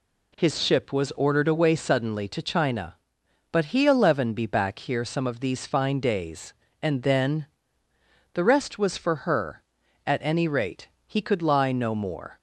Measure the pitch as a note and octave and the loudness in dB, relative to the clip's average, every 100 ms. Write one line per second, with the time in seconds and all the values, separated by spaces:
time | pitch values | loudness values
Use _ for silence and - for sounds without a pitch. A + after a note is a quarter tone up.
0 | _ _ _ - E3 - - D3 - C#3 | _ _ _ 0 0 0 2 0 2 -2
1 | C#3 - C#3 C#3+ D3+ D#3+ E3 D#3+ - C3 | -2 0 2 2 2 4 4 2 2 0
2 | A2+ G#2 G2+ - - F3+ D3 A#2 E2 - | 0 -4 -4 -6 -2 0 0 -2 -8 -14
3 | _ _ _ _ _ E3 D3+ B3+ C#4+ C4 | _ _ _ _ _ -2 0 2 4 6
4 | F#3+ C#3 A#2 G#2+ A2+ A2 G2 - - A#2+ | 4 4 0 -2 0 0 0 -4 -6 -4
5 | A#2+ D3 C3 A#2 C3 B2+ - C#3 C3+ C#3 | -4 -4 -4 -4 -4 -4 -2 -2 0 0
6 | B2 G2+ E2 D#2+ - _ _ _ D#3 C3+ | 0 -2 -6 -12 -18 _ _ _ -4 0
7 | C3+ C3+ C3+ D#3 D3 _ _ _ _ _ | 2 2 2 -2 -6 _ _ _ _ _
8 | _ _ _ - F3+ C#4 - - G3 - | _ _ _ 0 2 2 0 -2 -2 0
9 | F3 D#3 - C3+ E2 - _ _ _ _ | -2 -2 0 0 -2 -10 _ _ _ _
10 | - C#3+ D3 E3 E3+ C#3+ F#2+ - - _ | -2 -2 0 0 0 0 -2 -6 -20 _
11 | _ G#3+ - F#3 E3 C#3 C3+ B2+ A#2 A2 | _ -6 -2 -2 2 2 2 0 -2 -2
12 | G2 E2 - - | -4 -6 -12 -16